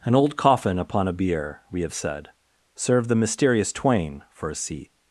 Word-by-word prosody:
An 120 +1 +3
old 145 +2 +4
coffin 120 -11 +3
upon 95 +2 -1
a 90 - -2
bier, 85 -6 -3
we 90 -1 -5
have 80 -5 -5
said, 75 0 -6 0.4
served 125 -1 +1
the 120 - +3
mysterious 110 -1 +2
twain 85 - 0
for - - -8
a - - -8
seat. - - -7
100 Hz, 190 wpm, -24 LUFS, 85-125 Hz, 0.4 s, old